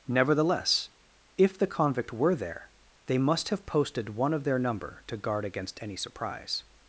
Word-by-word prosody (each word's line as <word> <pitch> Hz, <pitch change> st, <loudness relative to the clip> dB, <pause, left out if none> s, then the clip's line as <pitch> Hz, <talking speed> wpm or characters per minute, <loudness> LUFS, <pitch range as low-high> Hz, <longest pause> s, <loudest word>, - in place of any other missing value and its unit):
Nevertheless, 150 Hz, +7 st, +4 dB, 0.5 s
if 190 Hz, 0 st, +5 dB
the 195 Hz, -, +3 dB
convict 145 Hz, -9 st, 0 dB
were 155 Hz, +11 st, +3 dB
there, -, -, -8 dB, 0.3 s
they 130 Hz, -, +1 dB
must 160 Hz, +5 st, +2 dB
have 200 Hz, -1 st, -3 dB
posted 130 Hz, -7 st, -1 dB
one 130 Hz, +8 st, 0 dB
of 155 Hz, -3 st, -2 dB
their 135 Hz, -3 st, +1 dB
number 120 Hz, -7 st, -4 dB
to 115 Hz, -, -6 dB
guard 105 Hz, 0 st, -2 dB
against 95 Hz, -1 st, -7 dB
any 105 Hz, -4 st, -8 dB
surprise. -, -, -5 dB
130 Hz, 165 wpm, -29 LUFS, 115-160 Hz, 0.5 s, if